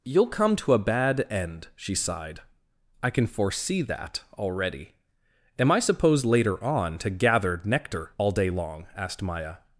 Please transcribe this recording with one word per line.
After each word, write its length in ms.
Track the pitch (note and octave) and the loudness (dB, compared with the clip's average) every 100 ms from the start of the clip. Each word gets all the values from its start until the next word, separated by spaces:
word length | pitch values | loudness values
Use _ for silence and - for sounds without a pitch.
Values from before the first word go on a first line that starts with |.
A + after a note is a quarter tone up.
"You'll 240 | - D#3+ A#3+ | 2 2 2
come 280 | - G#3+ G#3+ | 2 2 2
to 160 | - | 4
a 60 | A#2 | 4
bad 480 | G2+ A#2 C3 C3+ - | 4 2 2 0 -2
end," 380 | G#2 E2+ E2 - | -2 -4 -8 -16
she 200 | - - | -12 -4
sighed. 460 | F#2+ - E2 D#2+ D#2+ - _ _ _ _ _ | -4 -2 -6 -10 -14 -20 _ _ _ _ _
"I 80 | B2+ | -2
can 160 | - A2+ | 2 0
foresee 540 | - G2 - - F#3+ | 2 0 0 -2 -2
that 400 | B2+ - - - - | -2 -6 -8 -12 -14
already." 600 | - G2 F#2 F#2 C#2 D#2 _ _ _ _ _ _ - | -6 -4 -2 -4 -6 -16 _ _ _ _ _ _ 0
"Am 120 | B2+ | 2
I 100 | G3 | 4
supposed 460 | - F3+ E3 D3 | 2 4 4 4
later 380 | A#2+ A#2 G#2+ F2+ | 4 4 4 0
on 360 | A#2+ D3 E2+ E2 | -2 -2 -2 -4
to 100 | G2+ | -6
gather 520 | F#2 A#2 A2+ F#2+ F2 | 0 2 4 2 -2
nectar 480 | G2 C3+ - E2 D#2 - | -2 -2 -2 -10 -8 -2
all 140 | G#2 | 0
day 200 | G2+ F#2 | 2 0
long?" 380 | F2+ D#2+ D#2+ E2 | 0 -6 -10 -14
asked 280 | - F#2 - | -10 -10 -6
Maya. 340 | F#2+ E2+ D#2 F2 _ | -6 -6 -8 -12 _